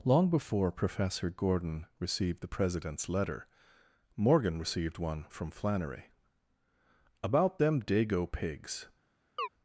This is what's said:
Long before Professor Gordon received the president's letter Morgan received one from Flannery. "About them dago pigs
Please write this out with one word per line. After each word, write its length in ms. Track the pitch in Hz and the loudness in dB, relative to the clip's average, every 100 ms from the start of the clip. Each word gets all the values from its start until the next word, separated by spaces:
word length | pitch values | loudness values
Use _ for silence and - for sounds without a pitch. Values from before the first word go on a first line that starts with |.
Long 280 | 127 143 185 | 6 6 6
before 400 | 165 - 104 92 | 2 2 2 2
Professor 580 | - 98 - 95 - 90 | 2 -2 0 -2 0 -4
Gordon 560 | 87 98 90 85 80 80 _ | 0 0 2 0 -6 -8 _
received 420 | 87 - 90 85 | -6 0 -2 -2
the 80 | 90 | -6
president's 640 | - 92 87 80 76 - | 0 0 0 -6 -8 -4
letter 360 | 95 95 67 - _ _ _ _ _ _ - | -2 -2 -6 -12 _ _ _ _ _ _ 0
Morgan 420 | 104 156 101 82 | 4 4 4 -2
received 400 | 80 92 82 82 | -4 -2 -4 -4
one 260 | 85 78 | -6 -6
from 260 | 73 - 82 | -10 -10 -10
Flannery. 560 | - 104 101 78 64 - _ _ _ _ _ _ _ _ _ _ _ | -4 -2 -2 -4 -8 -16 _ _ _ _ _ _ _ _ _ _ _
"About 380 | 104 135 185 - | 0 2 2 2
them 240 | 151 151 | 2 2
dago 480 | 101 101 110 92 87 | 2 2 2 0 -2
pigs 600 | - 87 73 - - - _ _ _ _ - 523 _ | -4 -6 -6 -12 -12 -12 _ _ _ _ -8 -8 _